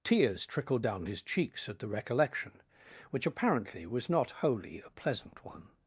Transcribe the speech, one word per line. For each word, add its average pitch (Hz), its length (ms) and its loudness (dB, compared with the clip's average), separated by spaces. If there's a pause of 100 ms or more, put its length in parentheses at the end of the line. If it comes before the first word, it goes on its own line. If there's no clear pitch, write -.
Tears 131 440 4
trickled 135 340 0
down 101 280 0
his 101 160 -4
cheeks - 460 -2
at 104 120 -10
the 113 80 -6
recollection, 120 720 0 (480)
which - 160 -2
apparently 120 600 0
was 117 220 -4
not 165 340 2
wholly 104 380 0
a - 100 -18
pleasant - 540 -4
one. - 260 -14 (160)